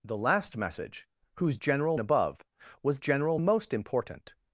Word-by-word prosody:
The 110 -1 -6
last 130 - +1
message, 95 -6 -6 0.3
whose 150 -10 0
general 150 +4 +2
above, 105 - +1 0.4
was 140 0 0
general 150 +3 +2
most 210 +3 +2
important. 105 - -4
145 Hz, 130 wpm, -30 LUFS, 115-165 Hz, 0.4 s, general